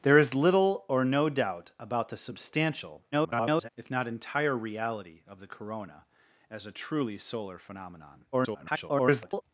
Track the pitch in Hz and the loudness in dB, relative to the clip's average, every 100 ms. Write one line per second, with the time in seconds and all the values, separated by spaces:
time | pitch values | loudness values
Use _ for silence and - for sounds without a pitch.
0 | 139 147 139 131 165 190 190 196 - 131 | 10 8 8 4 4 6 4 0 0 0
1 | 131 143 156 135 104 87 - - 110 120 | 2 2 2 0 -2 -4 -14 -18 -6 -4
2 | 113 110 - - - 156 160 147 85 76 | -4 -8 -12 -14 -6 -2 -2 -2 -12 -18
3 | _ 147 160 120 117 160 143 - - 127 | _ -2 0 0 2 0 -2 -16 -6 -4
4 | 120 113 - 147 151 127 110 107 113 110 | -4 -6 -4 0 0 0 -4 -4 -4 -6
5 | 87 82 - 98 98 - 107 110 95 76 | -10 -20 -20 -20 -18 -14 -10 -8 -10 -16
6 | _ _ _ _ _ 110 101 - - 156 | _ _ _ _ _ -14 -12 -12 -4 -2
7 | 123 101 - 117 101 87 - 98 90 87 | -2 -6 -8 -8 -8 -12 -14 -14 -14 -16
8 | 76 71 _ 127 127 104 - 156 - 143 | -20 -20 _ 0 0 -2 -4 -4 0 4
9 | 127 131 - 196 _ | 6 4 0 -8 _